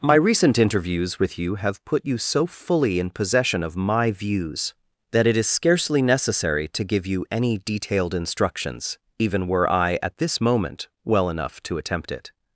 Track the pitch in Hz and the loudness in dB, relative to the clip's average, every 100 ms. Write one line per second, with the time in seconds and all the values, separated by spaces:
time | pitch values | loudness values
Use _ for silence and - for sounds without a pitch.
0 | 143 156 185 233 156 117 110 101 85 87 | 6 4 4 4 4 4 4 2 0 -2
1 | 90 - 95 - 87 101 104 98 - 151 | -2 -2 -2 -2 -4 -2 -4 -4 -4 -2
2 | 143 120 - 143 175 - - 170 127 90 | -2 -4 -2 -2 -2 -6 -2 2 2 0
3 | 90 - 95 123 127 95 82 85 98 110 | -2 -4 0 2 2 -2 -4 -2 0 2
4 | 117 98 101 101 82 71 - _ _ _ | 0 -2 -4 -2 -4 -6 -8 _ _ _
5 | _ 113 113 113 110 - 165 175 - 147 | _ 2 4 2 0 0 2 2 2 0
6 | 127 131 - - 85 76 78 - 95 101 | 2 2 0 -2 -2 -2 -4 -6 -2 -2
7 | 92 92 - 113 120 107 - 104 - 101 | 0 -4 -2 -2 -2 -2 -4 -6 -2 -2
8 | 87 90 85 - 95 - - 60 - - | 0 -2 -4 0 -2 -2 -8 -8 -10 -12
9 | _ _ 110 95 90 92 90 90 87 87 | _ _ 0 0 0 2 2 2 2 0
10 | 92 _ 165 - 117 123 85 - - _ | -4 _ -4 0 0 2 -2 -6 -16 _
11 | - 107 90 80 67 - - 85 - 87 | 0 2 2 -2 -6 -8 -8 -6 -4 -6
12 | - 65 - _ _ | -6 -12 -12 _ _